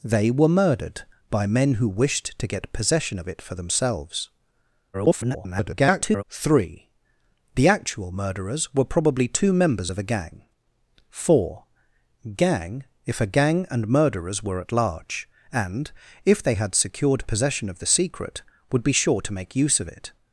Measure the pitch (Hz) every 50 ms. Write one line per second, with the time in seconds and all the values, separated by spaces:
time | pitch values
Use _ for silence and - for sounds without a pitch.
0 | - 117 117 107 104 113 123 135 156 160 170 190 196 180 127 - 80 - - -
1 | - - - _ _ _ - 107 104 101 107 123 139 143 127 101 123 107 92 101
2 | 131 147 - - _ - - - - 98 104 95 - - - 110 107 - 156 160
3 | - - 110 92 80 90 80 - - - 98 90 87 85 - - 131 123 113 78
4 | 71 - - - - _ _ _ _ _ _ _ _ _ _ _ _ _ - 98
5 | 101 165 175 - 117 123 127 - - 92 87 98 95 - - - 139 139 190 -
6 | - - - - - _ - - - - 160 131 92 82 82 - _ _ _ _
7 | _ _ _ _ _ _ _ _ _ _ _ - 131 175 208 196 - - - 113
8 | 95 90 90 98 98 98 92 98 95 98 123 156 - - - 139 127 - - 175
9 | 156 156 135 127 127 120 - - 202 196 185 180 180 165 120 92 90 92 92 98
10 | 101 104 120 101 82 80 - - _ _ _ _ _ _ _ _ _ _ _ _
11 | _ _ - - - - 165 123 90 76 - - _ _ _ _ _ _ _ _
12 | _ _ _ _ _ 110 104 - 175 185 165 98 82 87 110 139 - _ _ _
13 | _ - 120 - 120 98 - 139 143 151 160 180 185 - 135 120 107 101 123 147
14 | 156 139 101 92 85 87 104 101 104 104 92 92 90 - 113 117 117 101 80 80
15 | - - - - - _ _ _ _ - - 123 101 90 92 123 151 - - -
16 | - - - - _ 196 208 - - 139 117 98 113 95 - - - 175 - -
17 | 147 139 135 123 - - 113 104 131 143 - - - 95 87 - - - - -
18 | 180 170 - - - - _ - - _ _ _ _ _ - 123 110 143 127 -
19 | - 165 131 98 - - 104 92 92 _ - 131 143 147 - - 92 80 - -
20 | - - _ _ _ _